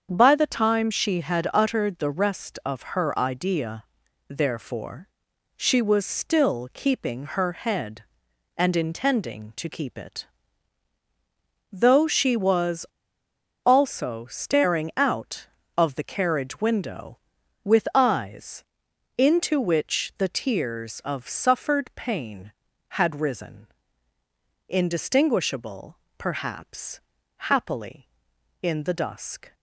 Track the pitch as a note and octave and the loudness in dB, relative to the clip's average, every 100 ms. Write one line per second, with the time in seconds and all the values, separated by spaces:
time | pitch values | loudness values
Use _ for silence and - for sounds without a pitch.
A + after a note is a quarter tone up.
0 | - F3+ B3 D4 D4+ - A3 A3+ A3+ - | -6 6 6 6 2 2 0 2 0 -2
1 | - F3+ D3 F3 D#3+ - G#3+ A3 G#3 F3 | -2 -2 0 -2 2 2 2 2 -2 0
2 | D3 D3 G3+ F#3+ - - - C3+ - F#3+ | -4 0 -2 -2 -12 -8 -6 -6 -4 -2
3 | D#3+ - B2+ C3 F#3 F3+ A#2 A2+ _ _ | 0 0 -2 -2 -2 -2 -2 -8 _ _
4 | _ _ _ C#3 C#3 A2+ - A#2 G#2 A2+ | _ _ _ -2 0 0 -6 -6 -6 -12
5 | F#3+ _ _ _ _ _ - B3+ G#3 G#3 | -16 _ _ _ _ _ 0 2 4 2
6 | - - - D#4+ C4 A#2+ B2 - C#4 C4 | 2 -8 0 2 4 0 -6 -2 0 0
7 | C#3 A#2+ C#3+ - F3+ E3+ A#3 G3 G#2+ A2 | -2 -6 -6 -2 -2 -2 -4 -2 -4 -10
8 | - _ _ _ _ - F3+ F3 D#3+ E3 | -20 _ _ _ _ 0 2 2 0 -2
9 | C#4 B3+ B2+ A2 G#2+ - E3 - C3+ - | 0 0 -2 -10 -12 -10 -10 -6 -6 -6
10 | - - - _ _ _ _ _ _ _ | -12 -14 -16 _ _ _ _ _ _ _
11 | _ _ _ _ _ _ _ F#3 A#3 C4+ | _ _ _ _ _ _ _ 4 6 6
12 | D#4 - C4 A#3 F#3+ F3+ F3 E3+ - _ | 4 2 2 2 2 2 0 -4 -10 _
13 | _ _ _ _ _ _ B3 C4 C#4 - | _ _ _ _ _ _ 6 6 4 -2
14 | C3 A2+ A#2+ - - C#4+ A3+ E3 D#3+ - | -6 -6 -10 -12 0 2 4 2 -2 0
15 | C4+ B2 - - - _ _ - E3 C3+ | 0 0 -6 -14 -16 _ _ 2 2 0
16 | - - F3+ D#3 C3 - A3+ A3 C#3 G2 | -6 -2 0 0 -2 -2 0 0 -2 -10
17 | - - _ _ _ _ G3 A3 - C4+ | -12 -18 _ _ _ _ 2 2 4 4
18 | B3+ D#3 G2+ G#2+ - - _ _ _ _ | 4 2 -2 -12 -16 -18 _ _ _ _
19 | _ - C4+ E4+ - D4 G3+ D#3+ - - | _ 2 4 4 2 0 2 0 0 -6
20 | - - F#3+ - C4+ G#3+ B2 A2+ A2+ - | -6 -4 -4 -2 -2 -2 -2 -4 -8 -10
21 | - C#3 - - - B3+ - C#4+ C4+ - | -6 -6 -6 -2 2 2 2 -2 -2 -10
22 | - G3 A2+ G2+ G2+ _ _ _ _ - | -4 -4 -6 -12 -16 _ _ _ _ 0
23 | E3+ D3 D3+ A#2+ G2 G2+ G#2+ _ _ _ | 0 2 -4 -4 -12 -16 -20 _ _ _
24 | _ _ _ _ _ _ _ F#3 F3+ E3 | _ _ _ _ _ _ _ 0 0 -2
25 | - C4 D#4 G#3+ - B2+ A#2 G2 - - | 2 2 4 2 0 -6 -8 -12 -14 -20
26 | _ _ A#2 A#2+ B2+ F#2 - - - - | _ _ -6 -4 -6 -8 -14 -16 -14 -16
27 | _ _ _ _ - C4 - B2+ G#2 - | _ _ _ _ 0 0 0 -6 -6 -14
28 | _ _ _ _ _ _ F3 D#3 D3 E3+ | _ _ _ _ _ _ -2 -2 -2 -2
29 | A#2+ G2+ - - - _ | -4 -6 -14 -14 -18 _